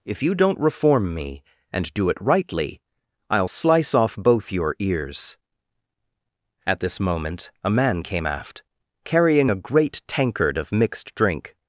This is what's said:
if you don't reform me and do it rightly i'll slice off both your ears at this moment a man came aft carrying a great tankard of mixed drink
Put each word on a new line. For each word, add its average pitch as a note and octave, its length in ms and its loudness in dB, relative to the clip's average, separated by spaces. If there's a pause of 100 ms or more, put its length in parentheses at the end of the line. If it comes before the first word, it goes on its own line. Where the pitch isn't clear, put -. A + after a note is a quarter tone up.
if - 180 -6
you F3 120 0
don't F#3+ 240 2
reform C#3+ 540 2
me C#2 300 -8 (280)
and - 220 -4
do G2 160 0
it E2 100 -2
rightly A#2+ 640 -2 (480)
i'll G2 180 2
slice D#3+ 500 2
off A2+ 220 2
both G#2 360 2
your D#2+ 260 -2
ears D#2+ 580 -4 (1300)
at F#2+ 140 -2
this - 200 -4
moment E2+ 520 -2 (120)
a G2 80 0
man A2 320 0
came E2 240 -4
aft - 360 -8 (420)
carrying D#3 460 4
a G#2 60 2
great C#3+ 520 0
tankard F#2+ 500 0
of D#2 160 -6
mixed - 420 -2
drink F#2+ 400 0 (140)